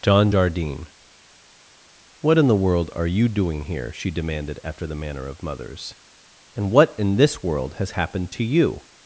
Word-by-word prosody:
"John 100 +1 +5
Jardine, 90 -7 0 1.3
what 160 +2 +5
in 150 - +6
the 105 -5 +4
world 85 -3 +1
are 85 0 -2
you 105 +8 +2
doing 90 -9 -2
here?" - - -7
she - - -5
demanded 75 -3 -6
after 80 +2 -8
the 75 - -8
manner 75 -3 -8
of 70 - -13
mothers, - - -10 0.6
"and 100 -1 -3
what 150 +7 +7
in 100 -2 0
this 145 -1 +4
world 75 -7 -3
has - - -6
happened 90 -2 -3
to 120 - -4
you?" 150 +9 +2
90 Hz, 170 wpm, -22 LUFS, 80-105 Hz, 1.3 s, what